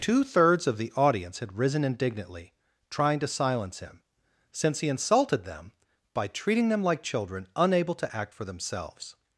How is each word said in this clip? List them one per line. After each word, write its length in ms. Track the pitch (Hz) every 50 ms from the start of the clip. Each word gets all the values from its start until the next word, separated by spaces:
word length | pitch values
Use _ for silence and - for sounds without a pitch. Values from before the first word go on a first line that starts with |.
Two 220 | - - 226 269 269
thirds 420 | - - 185 165 165 175 170 -
of 140 | 139 113 101
the 120 | 113 117 -
audience 440 | 135 139 147 123 101 87 90 - -
had 200 | 117 98 92 104
risen 240 | 127 139 139 156 147
indignantly, 680 | 135 123 117 135 127 110 107 92 90 87 85 85 _ _ _ _ _ _ _ _ _
trying 300 | - - 147 147 147 147
to 80 | 147
silence 540 | 135 - - 143 131 127 120 101 92 - -
him, 200 | 92 82 - _ _ _ _ _ _ _ _ _ _ _
since 280 | _ - - 156 151 -
he 100 | - 151
insulted 560 | 135 127 - - 214 254 285 - - 113 87
them 280 | 95 87 - 87 101 _ _ _ _ _ _ _ _ _
by 120 | 120 104
treating 420 | 98 - - - 202 220 233 233 226
them 120 | 220 208
like 220 | 196 180 165 143 -
children 440 | - - 120 101 90 95 95 95 _ _
unable 380 | - 170 185 190 175 170 170 170
to 220 | - - - -
act 200 | 110 104 -
for 120 | - - 104
themselves. 720 | 92 92 87 - - - 92 82 76 - _ - - - _ _ _ _